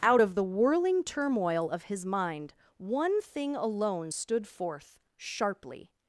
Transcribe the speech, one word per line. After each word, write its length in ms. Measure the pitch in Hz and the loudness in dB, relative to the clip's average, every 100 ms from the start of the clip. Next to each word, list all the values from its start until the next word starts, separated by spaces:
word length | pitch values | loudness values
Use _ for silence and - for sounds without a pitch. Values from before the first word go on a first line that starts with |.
Out 180 | 220 247 | 6 6
of 180 | 208 180 | 6 2
the 80 | |
whirling 600 | 190 190 247 330 370 370 | -2 2 4 4 2 0
turmoil 640 | - - 285 240 175 165 165 | 0 -2 0 2 2 0 0
of 140 | 170 | -4
his 220 | - 196 180 | -4 -6 -2
mind 480 | 196 175 151 147 _ _ _ | -2 -2 -4 -12 _ _ _
one 420 | 185 262 339 415 | -4 0 2 0
thing 340 | - 294 285 285 | -2 -6 -4 -2
alone 560 | 226 208 208 180 160 | -2 0 -2 -2 -4
stood 380 | - - 226 208 | -8 -2 -2 -2
forth 520 | - 175 147 - - _ _ | -6 -6 -6 -14 -20 _ _
sharply. 760 | - - 208 190 127 127 160 _ | -12 -2 -2 -2 -12 -16 -18 _